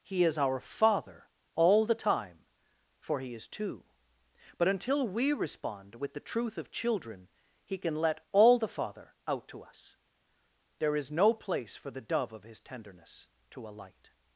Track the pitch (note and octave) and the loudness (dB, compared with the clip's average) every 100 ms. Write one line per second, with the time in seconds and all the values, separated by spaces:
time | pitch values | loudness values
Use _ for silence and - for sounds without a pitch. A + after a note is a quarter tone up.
0 | - F#3+ E3+ D3+ C3+ C3 - - A3 G3 | -4 2 2 4 0 0 -6 2 4 4
1 | - E2+ _ _ _ - E3+ G#3 G#3+ A3+ | -4 -20 _ _ _ 4 6 6 4 0
2 | G#3+ D3+ G2 E2+ _ _ _ _ _ _ | 2 0 -2 -16 _ _ _ _ _ _
3 | - C#3+ C3 A#2 - - G#3 A2+ _ _ | -4 -4 -4 -8 -10 -6 -6 -6 _ _
4 | _ _ _ _ - - F3 G3 - C#4+ | _ _ _ _ -20 0 0 0 0 0
5 | A#3+ G3 C#4 C#4 D#3+ - B2 G2+ G2 A2+ | 0 0 0 0 -2 -2 -4 -8 -14 -8
6 | C#3 D3 - A3+ A#3+ - C#3 - A#3 G#3 | -6 -6 -4 -4 -4 -6 -8 -4 0 -2
7 | A#2 F#2+ F2+ _ _ _ _ F#3 F3 D3+ | -4 -12 -14 _ _ _ _ -4 -2 0
8 | D#3+ D#3 _ G3+ A3+ B3 G#3 - A2+ G2+ | 0 -2 _ 8 8 8 2 -4 -6 -8
9 | F2+ _ - C3 - A2+ E2+ - - - | -20 _ -4 -4 -4 -16 -16 -16 -18 -20
10 | _ _ _ _ _ _ _ _ D3+ D3+ | _ _ _ _ _ _ _ _ 0 0
11 | C3+ D3+ G#3 A3+ - D#3+ A2+ - C#3+ B2+ | -2 2 2 2 -4 -4 -4 -10 -8 -12
12 | A2+ D#3 A#2+ A2 G#2 A2 - B2+ G#2 F2+ | -2 -2 -2 -8 -12 -12 -10 -14 -14 -16
13 | D#2+ - - _ _ C3 A2 G#2 F#2+ _ | -14 -14 -16 _ _ -14 -12 -12 -16 _
14 | _ _ _ | _ _ _